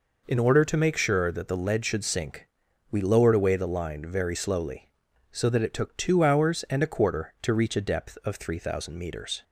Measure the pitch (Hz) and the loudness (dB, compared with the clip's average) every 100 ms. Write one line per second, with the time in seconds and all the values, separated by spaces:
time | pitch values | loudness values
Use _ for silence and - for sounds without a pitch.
0 | _ _ - 123 120 143 151 160 156 - | _ _ -4 2 6 6 6 2 2 0
1 | - 95 87 87 - 92 92 110 110 110 | 0 2 2 -2 -4 -2 0 -2 -2 -4
2 | - 92 73 - _ _ _ _ _ 104 | -2 -4 -6 -12 _ _ _ _ _ -2
3 | 95 113 120 110 95 92 90 87 82 76 | 4 6 6 6 4 2 0 -4 -4 -8
4 | 78 95 87 85 - 92 78 65 _ _ | -6 -4 -2 -2 -2 -2 -4 -10 _ _
5 | _ _ _ - 120 120 110 - 110 - | _ _ _ -4 0 0 -2 -4 -8 -4
6 | - 180 151 143 156 165 - 139 156 - | 0 2 4 4 0 -2 -4 -2 -2 0
7 | 101 78 - _ - 110 113 110 95 80 | 0 0 -8 _ -2 0 0 -2 -2 -4
8 | - - - - - 82 - 78 78 82 | -6 -10 -8 -8 -8 -6 -6 -8 -8 -10
9 | 87 53 - - _ | -10 -10 -10 -10 _